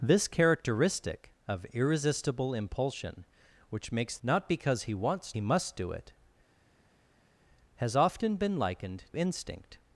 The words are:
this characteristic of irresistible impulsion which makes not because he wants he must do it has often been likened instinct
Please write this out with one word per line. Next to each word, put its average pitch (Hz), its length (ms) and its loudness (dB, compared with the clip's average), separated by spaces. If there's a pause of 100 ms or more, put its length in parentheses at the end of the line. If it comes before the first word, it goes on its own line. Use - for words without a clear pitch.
this 185 240 6
characteristic 160 1000 2 (180)
of 95 160 -4 (100)
irresistible 135 800 0
impulsion 107 680 -4 (460)
which - 220 -8
makes 117 300 -2
not 147 260 0
because 127 360 0
he 110 100 -4
wants 131 400 -2
he 110 100 -4
must 131 340 0
do 90 140 -4
it - 240 -10 (1600)
has 120 200 -2
often 180 400 4
been 196 220 0
likened 92 460 -2 (100)
instinct - 640 -4 (180)